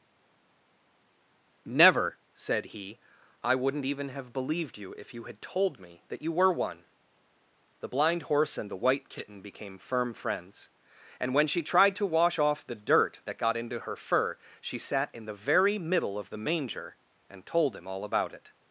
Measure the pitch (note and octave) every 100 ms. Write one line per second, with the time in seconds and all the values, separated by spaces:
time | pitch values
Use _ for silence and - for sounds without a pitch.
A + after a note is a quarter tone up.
0 | _ _ _ _ _ _ _ _ _ _
1 | _ _ _ _ _ _ - C3 F3+ C3
2 | F2 - _ - - A2+ F#2+ G#2+ F#2+ A2+
3 | _ _ _ _ A#2 B2+ C3+ D3 C3+ C#3
4 | C#3 C3+ B2+ C3 C3 F3 C#3+ - F#2+ -
5 | G#2 A#2 A2 - - F#3+ G3 B2 F2+ E2+
6 | _ A#2+ D#3 D#3+ F#3+ D3+ G#2 E2+ _ _
7 | _ _ _ _ _ _ _ _ G#2+ B2+
8 | D#3+ F3 C#3 D3 D3+ - G#2 F#2+ A#2+ C#3
9 | _ - G#2+ G2+ G2 - G#2 F#2+ - B2+
10 | B2 A2 A#2+ G2 F2+ - - _ _ -
11 | - - B2+ C3+ D3+ F3+ D#3 F3 G3 G3
12 | G3 D#3+ E3+ E3 D3 D3 - A2 G#2+ D#3
13 | F#2+ - - G2+ A#2 A2+ A#2 A#2 G#2+ G2+
14 | - E3 G2 E2+ - - - A#2+ - C#3
15 | C#3+ A#2+ A2 G#2 A2+ E3 G3 G#3 E3 F3+
16 | A2+ G2+ F#2+ G#2+ A2+ E3+ B2+ F2 E2+ -
17 | _ _ _ G2 - E3 D3 G2 F2+ F#2+
18 | G2+ G#2+ F2+ E2 - _ _